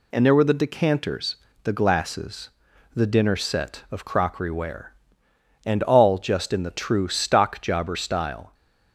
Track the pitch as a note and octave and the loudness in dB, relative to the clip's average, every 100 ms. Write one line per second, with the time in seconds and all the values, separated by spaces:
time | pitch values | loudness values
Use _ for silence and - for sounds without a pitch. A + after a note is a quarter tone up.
0 | _ A#2+ B2+ C#3+ D3 D3 D3 - D#3+ D3 | _ 2 6 6 4 2 -2 0 0 0
1 | - C2 - - _ _ - G#2 G2+ E2+ | -2 -6 -8 -10 _ _ -8 0 2 2
2 | D#2+ - - - - _ _ _ _ A#2+ | -2 -10 -12 -14 -20 _ _ _ _ -2
3 | A2 A2 G#2+ F#2+ - E2+ C#2 - - - | 2 2 2 0 -2 -4 -6 -12 -14 -14
4 | - G2+ F2+ - F2 E2 E2 A#1+ - _ | -2 0 0 -2 -6 -6 -8 -10 -18 _
5 | _ _ _ _ _ _ A2 G#2 - B2+ | _ _ _ _ _ _ -4 -2 4 6
6 | G#2+ F#2+ - F#2+ - G2+ F2 - - G#2+ | 6 4 -2 -4 -2 -4 -4 -8 -2 0
7 | F#2 - - A2+ G#2 - - F2 E2+ E2+ | 0 -4 2 4 2 -2 -4 -2 -2 -6
8 | - F#2 D#2 A#1 - _ _ _ _ | -4 -4 -4 -8 -18 _ _ _ _